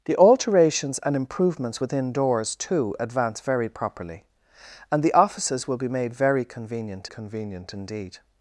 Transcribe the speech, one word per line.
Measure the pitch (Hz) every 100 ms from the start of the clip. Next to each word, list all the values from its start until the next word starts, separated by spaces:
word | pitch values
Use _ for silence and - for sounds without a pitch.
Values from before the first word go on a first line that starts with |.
The | - 151
alterations | 190 254 - 196 160 - 139 135
and | 147
improvements | 139 131 - 180 156 120 -
within | 127 143 131
doors, | 131 135 117 110
too, | - - 175 107 -
advance | 117 127 117 110
very | - 131 113
properly, | - 110 - 87 82 _ _ _ - - - -
and | 151
the | 156
offices | 170 202 - - 131 -
will | 123
be | 127
made | 127 123
very | 120 135 139
convenient | 120 - 113 117 110 95
convenient | - - 107 110 104 92 90
indeed. | 101 95 107 95 - _ _